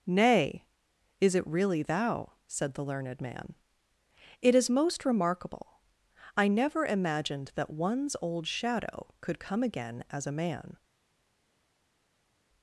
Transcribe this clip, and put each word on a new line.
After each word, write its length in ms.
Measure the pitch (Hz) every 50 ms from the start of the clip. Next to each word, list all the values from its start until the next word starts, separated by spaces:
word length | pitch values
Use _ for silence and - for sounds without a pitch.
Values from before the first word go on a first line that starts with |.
| _
"Nay, 600 | - 180 190 220 247 240 190 143 - - - _ _ _ _ _ _ _ _ _ _ _ _
is 160 | 190 196 180
it 100 | 185 -
really 380 | - 151 175 196 202 180 151 151
thou?" 500 | - 156 185 233 233 165 - - - _ _ _
said 260 | _ - - 156 139 131
the 100 | - 143
learned 380 | 139 135 135 135 127 123 -
man. 320 | 135 123 - - - - - _ _ _ _ _ _ _ _ _ _ _ _ _ - - - _
"It 140 | - 247 240
is 160 | 254 240 247
most 340 | 247 269 311 349 - - -
remarkable: 800 | 277 233 208 175 170 180 - - - - - - _ _ _ _ _ _ _ _ _ _ - - - _
I 120 | - 202
never 380 | 208 202 220 262 302 - 320 302
imagined 640 | - 208 196 185 165 151 151 151 - 147 139 139 - _
that 160 | - 143 -
one's 440 | 151 151 165 190 233 262 285 285 285 -
old 240 | - 170 170 170 160
shadow 600 | - - - - 240 240 208 - - - - - - _ _
could 180 | - - - -
come 240 | - - 190 226 262
again 400 | 240 - 131 120 117 117 120 - _
as 160 | - 143 147
a 100 | 143 143
man." 400 | 151 170 175 143 - - - 175 _ _ _ _ _ _ _ _ _ _ _ _ _ _ _ _ _ _ _ _ _ _ _ _ _ _ _ _ _ _ _ _ _ _ _ _ _